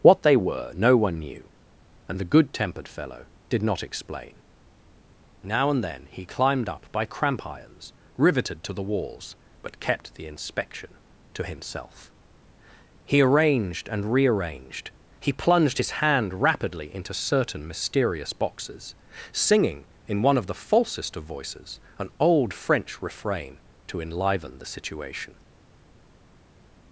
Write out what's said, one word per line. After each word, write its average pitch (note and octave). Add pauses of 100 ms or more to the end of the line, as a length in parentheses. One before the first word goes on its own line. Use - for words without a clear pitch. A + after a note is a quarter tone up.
What -
they D3
were C#2
no A2+
one F#2+
knew, C2+ (600)
and F#2
the F#2
good D3
tempered F2
fellow C2 (240)
did A2+
not G#2
explain. - (1080)
Now A#2
and C#3
then C#2+
he F#2
climbed C3
up -
by A2
cramp C#3
irons B1+ (240)
riveted B2+
to G2
the F#2+
walls, F2+ (260)
but -
kept -
the E2
inspection - (420)
to -
himself. - (920)
He C#3+
arranged C3
and G#2+
rearranged, F#2 (280)
he C#3
plunged E3+
his -
hand C3
rapidly F2
into F#2
certain A#2
mysterious E2+
boxes, - (380)
singing A2 (200)
in G#2
one C3+
of G2+
the F#2
falsest -
of D#2+
voices - (180)
an F#2+ (100)
old D3
French -
refrain E2 (300)
to F2
enliven E2
the C2
situation. - (1500)